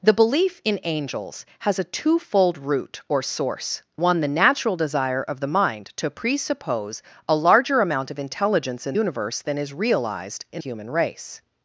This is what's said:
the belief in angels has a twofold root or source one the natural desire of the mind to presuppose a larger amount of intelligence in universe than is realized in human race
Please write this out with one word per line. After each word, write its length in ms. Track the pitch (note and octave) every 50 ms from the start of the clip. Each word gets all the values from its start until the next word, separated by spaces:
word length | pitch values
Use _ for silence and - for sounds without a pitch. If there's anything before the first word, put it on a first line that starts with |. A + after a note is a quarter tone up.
| -
the 100 | G#3+ G3+
belief 480 | A3+ A3+ A3+ B3+ D#4+ F#4 F4+ - - _
in 140 | A3 G#3 F#3+ -
angels 600 | F3 D#3 D3+ D3 C3 - A2 G2+ E2+ - - - _ _ _
has 180 | - G#3 F#3+
a 60 | - F3
twofold 720 | _ - - - D#4 E4 E4 - _ - G3 F#3 F3+ D#3+
root 460 | C#3+ C#3 C#3 D3 C3 - - - - -
or 140 | _ D3 C3+
source 640 | B2+ - - - C#3+ B2+ G2+ - - - - - _ _ _
one 240 | - E3 F3 F3 E3+
the 80 | D3+
natural 480 | C#3+ C#3+ D#3 F#3 B3 C#4 - - A#3 F#3
desire 480 | E3 D#3+ D3 C#3+ C#3+ C3 C3 B2+ C3 -
of 160 | - C#3+ C3
the 80 | C#3
mind 440 | C#3 D#3+ G3 G3 C#3+ A2 G#2+ G2+ - -
to 160 | - - G3
presuppose 880 | _ - - A#3 C4+ C#4+ - - C#4+ _ - D#3+ B2 A2+ G#2 G#2 A#2 - _ - - - _ -
a 60 | D#3
larger 440 | D#3 D3+ E3+ G3 A#3+ B3+ - C#4+ B3+
amount 320 | G3+ F3 D3+ C3+ C3+ C3+
of 80 | D3 D3
intelligence 680 | C#3 C#3 - - G3+ G#3+ G#3+ E3+ C3+ C3 B2 B2 -
in 100 | C#3 C3+
universe 440 | G#3 A3+ F#3 C3+ B2+ G#2 A2 - -
than 160 | - D3+ C#3+
is 160 | D3 D3 C#3+ C#3
realized 720 | D3 G3+ B3 A3 C#3+ A#2+ A2 G2+ F2+ F#2 G2+ - - - _
in 120 | - -
human 260 | - C3+ A#2 G#2+ G#2 A2+
race 520 | C#3 E3 D#3 A#2 - - - - - - _ _ _ _